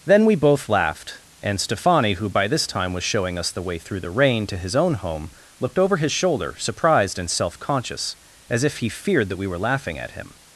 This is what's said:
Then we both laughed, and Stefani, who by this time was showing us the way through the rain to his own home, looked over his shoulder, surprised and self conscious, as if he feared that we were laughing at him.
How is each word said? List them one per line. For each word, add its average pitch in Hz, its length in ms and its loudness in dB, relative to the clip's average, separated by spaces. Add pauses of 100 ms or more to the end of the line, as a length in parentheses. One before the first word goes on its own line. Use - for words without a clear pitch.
Then 208 220 6
we 220 80 6
both 147 340 2
laughed, 87 540 -2 (220)
and 101 180 -2
Stefani, 120 520 2
who 98 140 -4
by 98 200 0
this 147 180 0
time 92 280 -4
was 90 100 -4
showing 90 340 -2
us 85 140 -4
the 98 100 -6
way 87 160 -6
through 98 220 -8
the 85 100 -8
rain 117 380 2
to 98 100 -8
his 90 180 -6
own 160 200 2
home, 80 360 -8 (280)
looked - 180 4
over 190 200 4
his 147 140 0
shoulder, 98 460 0
surprised 117 640 2
and 87 100 -4
self - 300 -2
conscious, - 560 -4 (340)
as 120 140 0
if 147 160 -2
he 117 100 -2
feared 131 400 0
that 92 80 -4
we 98 100 -4
were 87 120 -4
laughing 107 400 -4
at 58 120 -10
him. - 220 -14 (220)